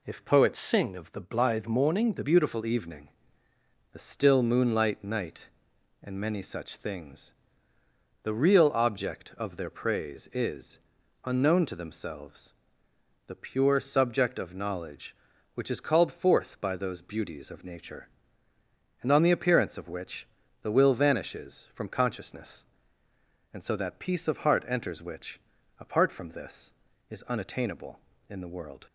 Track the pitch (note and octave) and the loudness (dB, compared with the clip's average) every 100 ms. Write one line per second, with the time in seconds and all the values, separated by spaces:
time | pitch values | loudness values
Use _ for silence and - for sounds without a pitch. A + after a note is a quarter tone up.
0 | - - - C#3+ A#2 - - A3 B2 F#2 | -10 -12 4 6 6 2 2 2 2 -4
1 | E2 G#2 F2+ A#2 B2 A2 G#2 A#2 C#3+ F#3 | -10 -12 -4 2 2 2 0 2 4 4
2 | A#3 F3 A2+ F3 D3 A2+ A2+ A#2 E2+ D2+ | 0 0 4 4 4 -2 0 -2 -2 -12
3 | D2 _ _ _ _ _ _ _ _ - | -16 _ _ _ _ _ _ _ _ -14
4 | - - C#3+ C3+ A#2 B2 B2 A2 A2 - | -12 2 4 6 4 2 2 2 0 0
5 | G2+ A2 F2 - - _ _ _ _ _ | -6 -6 -6 -12 -20 _ _ _ _ _
6 | - G2 G#2+ G#2 F#2 F2 - - G#2+ F#2+ | -10 -6 -4 -4 -6 -8 -10 -8 -8 -8
7 | D2+ C#2 - _ _ _ _ _ _ _ | -12 -16 -20 _ _ _ _ _ _ _
8 | _ _ A2 G#2+ D#3 G3 D3+ A2+ A#2 G2 | _ _ -6 2 6 6 6 4 0 0
9 | F#2+ - - - G#2+ F2 F2 - A2+ G2+ | -6 -6 -16 -8 -8 -6 -8 -4 -2 -2
10 | D2+ C#2 - B2 A2+ C#2+ - - _ _ | -4 -10 -8 -4 -4 -4 -14 -20 _ _
11 | _ _ - B2+ C#3+ F3+ D#3 E2+ E2 - | _ _ -2 2 4 4 2 -4 -10 -8
12 | F2 D2+ D2 - - _ _ _ _ _ | -10 -10 -14 -16 -20 _ _ _ _ _
13 | _ _ - A#2 - C3 C#3 C#3 - C3+ | _ _ -16 -14 -6 2 2 2 2 2
14 | B2+ A#2+ B2 G#2+ F2 F#2+ G2+ F#2 E2 C#2+ | 2 2 0 -2 -8 -4 -4 -4 -6 -12
15 | - _ _ _ _ - - B2 - D#3+ | -16 _ _ _ _ -8 -4 -6 2 4
16 | E3 - F#3 C#3+ - - G2 F#2 F#2+ F2 | 4 2 4 4 2 -6 -4 -2 -4 -6
17 | - G#2+ F#2 D2 C2+ E2 F2+ E2+ - D2+ | -6 -4 -4 -6 -12 -12 -12 -12 -12 -14
18 | - _ _ _ _ _ _ _ _ _ | -16 _ _ _ _ _ _ _ _ _
19 | B2+ C#3+ E3+ F3 F3+ E3 G2 - F2 F2+ | 2 4 6 4 4 4 4 -4 -8 -8
20 | F2+ - - _ _ _ A2 A#2 C#3 A#2+ | -8 -12 -14 _ _ _ 2 4 6 6
21 | C#3+ A#2 E2+ E2 C#2 - - - G#2 - | 2 2 -2 -10 -12 -16 -18 -10 -6 0
22 | B2 - - - - - - _ _ _ | 0 0 -12 -12 -12 -14 -16 _ _ _
23 | _ _ _ _ _ F#2 - G#2 F#2+ _ | _ _ _ _ _ -10 -4 -2 -2 _
24 | - F3+ - C#3+ D3+ A#2 - B2 G2 E2 | -4 -2 -2 0 2 2 0 -4 -4 -8
25 | F2 D#2+ - - _ _ _ _ - D#3+ | -10 -10 -12 -16 _ _ _ _ -4 0
26 | F3+ - E2 D#2 D2 - - _ _ _ | 0 -2 -10 -10 -12 -12 -16 _ _ _
27 | _ G#2 - A#2+ F#2+ - A#2 D2+ C#2 - | _ -14 -6 -6 -4 -4 -4 -6 -12 -16
28 | _ _ _ G2 F2 F2 D2+ C2+ - | _ _ _ -10 -8 -8 -10 -14 -18